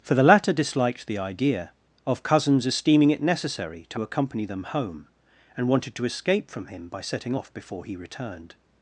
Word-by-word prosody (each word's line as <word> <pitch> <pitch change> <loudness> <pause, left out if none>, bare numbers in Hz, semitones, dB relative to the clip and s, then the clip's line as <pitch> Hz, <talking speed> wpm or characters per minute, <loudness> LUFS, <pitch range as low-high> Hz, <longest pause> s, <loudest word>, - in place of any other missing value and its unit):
For 145 - 0
the 130 - +5
latter 200 +5 +8
disliked 135 -6 -1
the 110 -2 -5
idea 95 - -3 0.3
of - - -2
cousin's 140 -4 +3
esteeming 150 +3 +5
it 150 - 0
necessary 140 - -3
to 115 - -6
accompany 115 -2 -4
them 95 -2 -9
home, 95 - -6 0.5
and 125 0 -1
wanted 130 -1 0
to 120 - -4
escape 185 - -1
from - - -11
him 90 -3 -14
by - - -11
setting - - -5
off - - -7
before - - -12
he 100 - -10
returned. 85 -1 -12
125 Hz, 185 wpm, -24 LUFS, 95-145 Hz, 0.5 s, latter